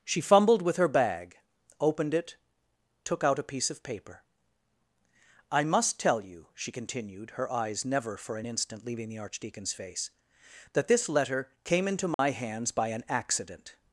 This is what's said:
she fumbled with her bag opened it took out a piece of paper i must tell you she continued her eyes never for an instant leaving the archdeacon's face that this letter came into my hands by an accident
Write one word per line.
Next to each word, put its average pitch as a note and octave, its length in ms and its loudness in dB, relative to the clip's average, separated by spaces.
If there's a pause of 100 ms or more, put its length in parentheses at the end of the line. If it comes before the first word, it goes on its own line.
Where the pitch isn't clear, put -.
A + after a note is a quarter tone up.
she - 180 -2
fumbled G#3 400 8
with E3+ 160 0
her F3+ 100 6
bag G2+ 500 0 (420)
opened D3+ 340 2
it E3+ 220 -2 (680)
took F3 200 -2
out C#3 160 4
a C#3 40 -8
piece - 260 -4
of - 140 -10
paper G2+ 400 -10 (1300)
i C#3+ 120 2
must F#3 360 2
tell B2 220 2
you F2+ 340 -16
she - 160 -8
continued A2 600 -10
her - 200 -6
eyes A2 340 -2
never B2 320 -2
for A2+ 200 -8
an A2 100 -8
instant A2+ 400 -6
leaving A#2 240 -6
the A2 100 -10
archdeacon's G#2 540 -10
face F#2 380 -10 (600)
that C#3+ 160 0
this A#3 220 4
letter C3+ 420 0 (140)
came F3+ 240 2
into G3 180 -2
my C#3+ 240 0
hands A2+ 400 -6
by A2+ 180 0
an A2+ 200 -6
accident G#2 680 -4 (180)